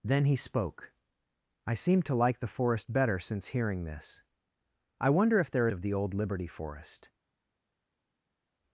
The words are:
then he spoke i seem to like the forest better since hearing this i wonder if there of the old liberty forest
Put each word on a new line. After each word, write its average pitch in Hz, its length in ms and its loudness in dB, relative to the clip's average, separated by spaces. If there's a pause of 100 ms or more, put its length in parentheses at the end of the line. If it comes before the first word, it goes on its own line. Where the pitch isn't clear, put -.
then 139 220 2
he 143 100 4
spoke - 580 -4 (720)
i 117 80 0
seem 185 280 2
to 143 120 -2
like 120 240 2
the 117 80 -4
forest 120 440 -2
better 113 280 2
since 101 300 -6
hearing 104 340 -2
this 80 400 -10 (760)
i 135 120 2
wonder 214 280 4
if 160 120 0
there 120 200 2
of 87 100 -4
the 101 100 0
old 98 220 0
liberty 98 320 -2
forest 78 640 -12 (1600)